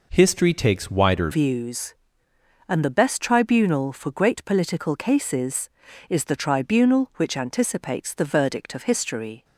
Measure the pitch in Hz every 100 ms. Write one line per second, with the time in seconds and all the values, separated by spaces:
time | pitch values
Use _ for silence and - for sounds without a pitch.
0 | _ - 185 - 175 165 113 95 - 95
1 | 98 90 82 156 143 123 120 123 - _
2 | _ _ _ _ _ _ - 170 143 135
3 | 254 - - 240 233 233 208 147 135 -
4 | 147 - 202 - - 196 170 165 - -
5 | - 285 - 131 127 - - _ - -
6 | - 170 - 143 - 135 127 226 247 262
7 | 262 - 240 139 127 - 240 185 - 123
8 | - - 147 156 139 117 - - - 240
9 | - 117 110 113 _